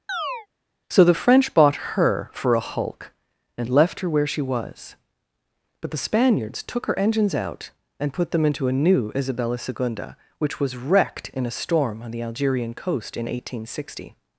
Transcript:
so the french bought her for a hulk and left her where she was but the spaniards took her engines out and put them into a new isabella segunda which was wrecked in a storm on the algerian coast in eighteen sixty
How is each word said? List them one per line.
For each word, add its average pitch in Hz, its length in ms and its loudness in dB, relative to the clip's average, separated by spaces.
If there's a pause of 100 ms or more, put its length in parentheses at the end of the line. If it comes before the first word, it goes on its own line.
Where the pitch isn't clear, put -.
(880)
so - 140 6
the 170 120 8
french 262 400 4
bought 147 400 4
her 110 380 0
for 123 220 2
a 113 120 0
hulk - 460 -6 (440)
and 123 120 -4
left 147 320 4
her 185 80 -2
where 147 180 2
she 147 140 -4
was 127 540 -6 (880)
but - 100 -8
the 151 60 -6
spaniards 208 640 0
took - 240 -6
her - 120 -2
engines 208 360 2
out 95 360 -4 (280)
and 143 140 -2
put 175 180 -2
them 160 140 2
into 147 220 0
a 127 60 2
new 139 420 2
isabella 123 440 -2
segunda 120 580 -4 (220)
which - 200 -2
was 127 180 -2
wrecked 143 540 0
in 127 160 -2
a 117 40 -4
storm 117 520 -2
on 117 80 -8
the 117 120 -4
algerian 117 520 -2
coast - 420 -4
in 117 120 -4
eighteen 120 380 -6
sixty - 500 -10 (220)